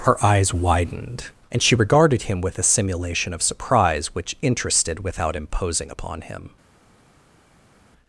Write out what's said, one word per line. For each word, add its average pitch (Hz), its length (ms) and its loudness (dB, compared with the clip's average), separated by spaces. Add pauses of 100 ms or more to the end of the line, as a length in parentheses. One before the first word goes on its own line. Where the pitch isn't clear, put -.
Her - 240 2
eyes 101 260 4
widened, 87 720 -2 (260)
and 120 100 -2
she - 140 4
regarded 131 480 4
him 92 180 -4
with 92 160 -4
a 92 60 -2
simulation 90 720 0
of 85 100 -4
surprise 85 640 2
which - 340 -8
interested 87 640 0
without 82 320 -2
imposing 80 560 -4
upon 85 320 -10
him. 90 300 -14 (1600)